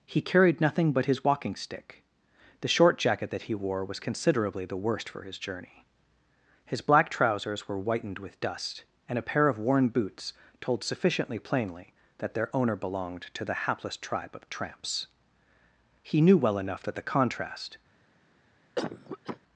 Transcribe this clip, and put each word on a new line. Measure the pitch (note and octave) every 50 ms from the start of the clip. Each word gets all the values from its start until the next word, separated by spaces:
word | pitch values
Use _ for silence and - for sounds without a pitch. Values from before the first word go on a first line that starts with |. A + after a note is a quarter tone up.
| _
He | - - D#3
carried | D3 - - F3+ F#3+ F3+ D#3 -
nothing | E3 D3 - - E3 D#3
but | B2+ C3 A#2+
his | - C3 - -
walking | C#3+ C#3+ - - G#2+ F#2
stick; | - - - - - - - - - _ _ _ _ _ _ _ _ - - _ _
the | -
short | B2+ - - E3+ F3 -
jacket | - - A#2+ G#2+ - G#2+ -
that | - G2 -
he | - A2+
wore | G2 G2 F#2+ F#2+ F#2+ G2
was | G2 G2 -
considerably | - C3+ A2+ - - E3+ D3+ A#2+ G#2+ G2+ - G2 F#2
the | F2+ G2+
worst | F#2 G2 A2+ A2 G2 -
for | - - F#2+
his | F#2+ G2 F2+
journey, | - - G2+ F#2 F2+ G2 - - - _ _ _ _ _ _ _ _ _ _ _ _ _ _ _ _ _
his | - C3 A#2+
black | - - D3 D3+ E3 -
trousers | - - C3+ A#2 G#2 G2+ - G#2+ G#2 G2+ -
were | - G2+ G2
whitened | F#2+ A2 A2+ A#2 - G2+ F#2+
with | G2 G2 F2 - _
dust, | - G2+ F2+ - - - - - - _ _ _ _
and | - B2 A#2+
a | A2 -
pair | - D3 D3+
of | D3 A#2 G#2+
worn | G#2+ B2 C3+ C#3 C3 A#2
boots | A2 B2+ G#2 F#2 - - - - - _ - - _ _
told | - - B2 A2+ -
sufficiently | - B2 - - F3+ - - D3+ - A#2
plainly | G#2+ - - C#3+ C3 A2+ F#2+ E2+ F2 F#2 - _ _ _ _ _
that | - - G#2 -
their | A2 A2 - -
owner | C3+ B2+ A#2 G#2+
belonged | F#2+ - F#2 F#2+ F#2+ F2+ F2 F2 F2+ - - _
to | - G#2
the | F#2 G2 - -
hapless | - A#2 - - G2 -
tribe | - - - A#2 F#2 E2+ - -
of | - -
tramps. | _ - - G#2+ F2 - _ - - - - - _ _ _ _ _ _ _ _ _ _ _ _ _ _ _ _ _ _ _ _
He | - - D3+
knew | D#3 F3+ G3
well | D#3+ B2 A2 G2+
enough | G2+ G2 G2 F#2 - -
that | G#2+ -
the | -
contrast | - - - C#3+ C3 A2 - - F2 - - - - - - - _ _ _ _ _ _ _ _ _ _ _ _ _ _ _ _ _ _ _ - - - - - - - - _ _ - - - _ _ _